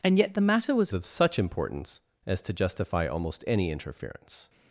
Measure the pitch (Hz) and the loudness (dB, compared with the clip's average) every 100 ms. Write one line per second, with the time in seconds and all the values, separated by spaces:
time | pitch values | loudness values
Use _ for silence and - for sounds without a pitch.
0 | 190 185 208 202 202 226 - 254 196 95 | 6 4 4 2 2 2 2 2 2 -2
1 | - - 170 - 90 - 76 71 - - | -4 2 2 4 0 -2 -4 -4 -10 -14
2 | _ _ - 92 - 87 92 - 95 87 | _ _ -4 -4 -4 -2 -2 -2 -2 0
3 | 80 80 82 - - 110 87 73 69 - | 0 -2 -4 -4 0 0 0 -2 -8 -10
4 | 55 - - - - _ _ | -12 -12 -16 -16 -16 _ _